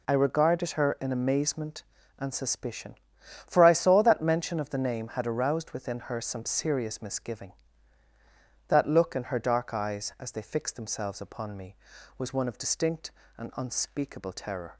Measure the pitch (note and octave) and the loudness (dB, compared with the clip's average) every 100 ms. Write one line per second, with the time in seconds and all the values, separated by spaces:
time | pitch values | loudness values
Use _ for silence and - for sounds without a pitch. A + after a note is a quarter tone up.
0 | - C#3 C#3 D3+ D#3+ E3+ E3+ - C#3+ - | 2 4 4 4 4 4 0 0 0 0
1 | C3+ B2+ B2+ C#3 D3 - D#3 - _ _ | -2 0 2 2 0 -4 -8 -10 _ _
2 | _ _ C#3 - B2+ - B2 - A2 A2+ | _ _ -8 -4 -6 -4 -6 -8 -14 -16
3 | _ _ - - - F3+ E3+ E3 F#3 F#3+ | _ _ -20 -20 0 8 8 8 6 6
4 | G#3+ - D#3+ E3 - E3 C#3+ C3 C3 A2+ | 6 4 2 0 0 -4 -2 -2 -2 -2
5 | A2+ - A#2 A#2 C3 D#3+ - C3 - A#2+ | -4 -4 -2 0 0 -2 -4 -8 -6 -8
6 | - A#2 - A#2 A2 - D#3+ C#3 A2 - | -4 -6 -4 -8 -4 -4 0 0 -2 -6
7 | G#2+ - - A2 F#2+ - _ _ _ _ | -8 -8 -8 -8 -10 -18 _ _ _ _
8 | _ _ _ _ _ _ _ D3+ - D#3 | _ _ _ _ _ _ _ 4 6 4
9 | E3 C3 A#2+ B2+ B2 A#2+ A#2+ A2 G#2 G#2 | 4 -2 -2 -2 2 0 0 -4 -2 -4
10 | - - B2 A2+ - D3+ - - A2 - | -8 -10 -10 -10 -6 -6 -6 -10 -8 -6
11 | G2+ G2 G2 - G#2+ G2 F#2 - - - | -6 -6 -12 -10 -10 -10 -14 -18 -20 -20
12 | - - B2 C3 B2+ - - - E3 E3 | -20 -8 -4 -2 -4 -4 -6 0 -2 -2
13 | - _ - - A#2 - B2+ - - - | -10 _ -20 -12 -10 -8 -6 -6 -6 -6
14 | C#3 A#2 F#2+ - - F#2+ E2+ | -6 -6 -10 -8 -8 -8 -8